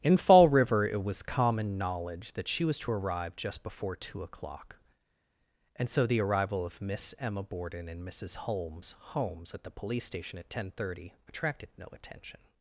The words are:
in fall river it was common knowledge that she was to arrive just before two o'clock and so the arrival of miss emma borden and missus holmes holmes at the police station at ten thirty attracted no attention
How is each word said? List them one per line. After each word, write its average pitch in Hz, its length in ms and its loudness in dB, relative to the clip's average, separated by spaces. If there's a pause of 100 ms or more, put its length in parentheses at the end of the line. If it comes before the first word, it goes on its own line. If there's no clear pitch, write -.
in 175 140 8
fall 185 320 10
river 127 340 6
it 104 200 0
was 98 180 -2
common 110 560 0
knowledge 90 560 -6
that - 140 -6
she - 180 -2
was 156 140 0
to - 120 -4
arrive 90 460 -2
just - 300 -6
before 98 320 -6
two - 260 -6
o'clock - 540 -12 (1000)
and 127 120 0
so 131 160 4
the 113 140 2
arrival 98 460 0
of - 160 -10
miss 98 360 0
emma 101 260 -4
borden 85 440 -8
and 82 160 -10
missus 90 320 -4
holmes 85 560 -6
holmes 85 640 -6
at - 80 -14
the 90 80 -12
police 113 320 -4
station - 340 -6
at 85 120 -14
ten 98 220 -6
thirty 90 420 -8 (160)
attracted - 480 -6
no 87 160 -14
attention - 480 -18 (200)